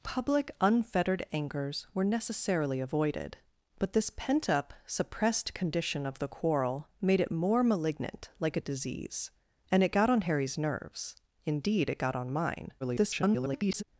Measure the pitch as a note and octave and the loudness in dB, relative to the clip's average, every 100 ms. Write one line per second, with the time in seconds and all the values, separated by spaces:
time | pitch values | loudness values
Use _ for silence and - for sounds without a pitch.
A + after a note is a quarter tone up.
0 | - - B3 C#4+ C#4 - F#3+ A#3 A3 F3+ | -4 -4 2 0 0 2 4 4 2 0
1 | F3+ F#3 - D#3 C#3+ D3 C#3 D3 - F#3+ | 2 0 -2 -4 -2 -4 -4 -6 -6 0
2 | G3 A3+ - A3 - F3 C#3+ C3 C3 D3+ | 0 0 -2 -2 0 0 0 -2 0 0
3 | D3+ - C#2+ - _ _ _ _ G3 A3 | 0 -2 -8 -12 _ _ _ _ 0 2
4 | - - - D4 - D3 - - - - | 0 -4 0 0 2 0 0 -18 -8 -4
5 | F3 - A3 A3 - - F3 E3+ - D3 | -4 0 0 0 -6 -4 -2 0 -2 -4
6 | C#3 C3 C#3 - E3 D3 B2+ C3+ - _ | -4 -4 -8 -2 0 2 0 -2 -8 _
7 | F#3+ F#3+ - D#3+ F3+ A#3 A#3+ G3 D#3+ - | 2 2 2 0 2 4 4 2 0 -2
8 | - - - _ D#3+ - - C#3 C3 - | -6 -8 -18 _ -2 -2 -4 -4 -4 -6
9 | - - - _ _ _ _ F#3+ F#3 G3+ | -8 -8 -10 _ _ _ _ 4 4 4
10 | A3+ B3 F3 D3 C3+ - D3+ B2+ - - | 4 4 2 0 0 -2 -2 -4 -8 -12
11 | - - _ _ - D3+ G3+ G#3+ D3 - | -12 -14 _ _ -4 -2 0 0 0 0
12 | C3 C3 B2 D3 E3 - - - B2+ A#2+ | -2 -2 -4 -2 -4 -4 -12 -8 -4 0
13 | G#3 - G3 A3+ B3+ - G3+ - - | 0 2 2 2 0 -2 -2 -2 -8